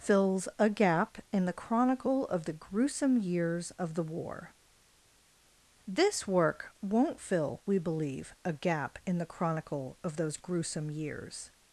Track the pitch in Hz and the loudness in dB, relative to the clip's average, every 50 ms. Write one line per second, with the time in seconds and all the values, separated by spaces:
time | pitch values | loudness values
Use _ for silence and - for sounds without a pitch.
0 | - - 208 196 196 190 190 190 180 - - - 196 214 202 - 214 180 165 165 | 4 6 6 6 6 4 2 0 -2 -6 2 2 2 2 4 4 4 4 6 4
1 | 208 - - - - _ - 196 180 180 175 - - - 233 226 254 254 262 254 | 2 0 -4 -20 -10 _ 0 0 0 0 -2 -6 -4 0 2 4 4 4 2 0
2 | - 254 269 269 262 - - 175 160 175 156 156 - - 196 208 254 294 - - | 0 0 0 0 0 0 -2 -2 -2 -4 -8 -8 -12 -4 0 0 0 0 0 0
3 | 294 269 254 240 196 180 175 175 170 165 170 175 170 - - - 180 165 160 175 | 2 4 4 4 2 2 0 0 0 0 0 -2 -4 -8 -6 -6 -6 -2 -2 -4
4 | 165 156 160 175 - - - - 170 - - _ _ _ _ _ _ _ _ _ | -4 -2 -4 -6 -6 -8 -8 -10 -12 -16 -20 _ _ _ _ _ _ _ _ _
5 | _ _ _ _ _ _ _ _ _ _ _ _ _ _ _ _ _ 214 190 294 | _ _ _ _ _ _ _ _ _ _ _ _ _ _ _ _ _ -4 2 4
6 | 370 415 - - - - 190 180 165 151 147 - - - _ _ - 190 208 233 | 4 4 2 0 -2 2 4 4 4 4 2 -2 -12 -18 _ _ -4 0 4 4
7 | 269 339 - - - - 196 170 151 135 - - _ - 202 190 156 180 160 160 | 4 2 0 -6 -4 -2 0 0 0 0 -4 -4 _ 0 0 2 2 0 -2 0
8 | 156 143 131 151 156 - - _ _ 180 160 139 - 180 165 151 135 127 _ - | -2 -2 -4 -6 -10 -12 -18 _ _ -6 -6 -2 0 0 0 0 -2 -6 _ -8
9 | - 190 180 170 170 - - - 185 165 160 160 - - 156 143 131 127 - _ | -4 -2 -2 -2 -2 -6 -4 -4 -2 -2 -2 -2 -4 -6 -6 -6 -6 -8 -10 _
10 | - 180 151 165 165 156 151 - - - 180 170 160 - - 165 151 151 147 156 | -8 -6 -4 -2 -4 -4 -4 -8 -8 -4 -4 -4 -4 -4 -6 -6 -6 -6 -6 -6
11 | 156 147 123 - - - - - - - _ _ _ _ | -6 -8 -8 -10 -12 -12 -14 -16 -16 -18 _ _ _ _